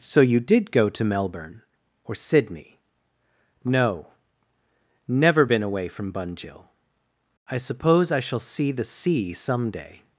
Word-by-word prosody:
"So 150 - +4
you 120 -2 +5
did 215 - +2
go 105 - +4
to 115 - -5
Melbourne, 95 -2 -4 0.4
or - - -8
Sydney?" - - -1 0.8
"No! 125 -10 0 1.0
Never 150 +4 +5
been 120 -4 +2
away 100 -4 -4
from 100 -2 -9
Bunjil. 90 -3 -11 0.8
I 130 - -3
suppose 165 +8 +2
I 145 -3 +1
shall 125 -2 -4
see 140 +4 -3
the 120 -4 -5
sea 110 - -2
some 120 +4 -3
day." 90 -7 -14
120 Hz, 135 wpm, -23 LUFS, 100-140 Hz, 1.0 s, you